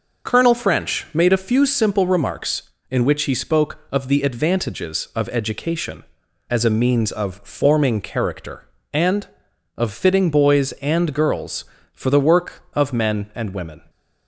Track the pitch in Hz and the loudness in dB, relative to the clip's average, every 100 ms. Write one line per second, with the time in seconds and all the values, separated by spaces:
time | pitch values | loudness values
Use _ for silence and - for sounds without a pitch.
0 | _ _ - 247 254 240 196 127 82 - | _ _ 0 4 4 4 2 0 -2 -8
1 | - 151 180 190 - 247 277 - 214 196 | -4 2 2 2 2 2 2 2 0 2
2 | 185 185 107 76 - - - _ _ 131 | 2 2 0 -4 -8 -8 -10 _ _ 0
3 | 120 147 - 127 - 156 151 - _ 135 | 2 0 -2 -4 -2 0 0 -6 _ -6
4 | 127 139 135 120 156 185 123 92 85 80 | 0 0 0 -2 -2 0 -4 -6 -8 -8
5 | - 113 101 117 107 107 - 165 - 82 | -6 -6 -4 -4 -4 -6 -6 -6 -8 -12
6 | - _ _ _ _ 120 113 107 123 120 | -18 _ _ _ _ 0 2 2 2 2
7 | 107 107 101 90 - - 139 151 139 110 | 0 -4 -6 -8 -18 0 2 4 2 0
8 | - 127 98 80 - 71 _ _ _ 147 | -4 -2 -2 -4 -12 -14 _ _ _ 0
9 | 175 202 - _ _ _ _ - 113 - | 0 0 -4 _ _ _ _ -4 -4 0
10 | 180 190 185 147 143 143 135 - 143 165 | 2 2 2 4 4 4 0 -4 -2 0
11 | 170 139 156 87 80 - - _ _ _ | 0 0 0 0 -6 -10 -14 _ _ _
12 | 131 143 139 175 175 - _ - 143 120 | 2 4 6 4 2 -20 _ -2 0 0
13 | 110 107 101 117 107 95 82 76 - _ | 0 0 -4 -6 -6 -6 -8 -12 -20 _
14 | _ _ | _ _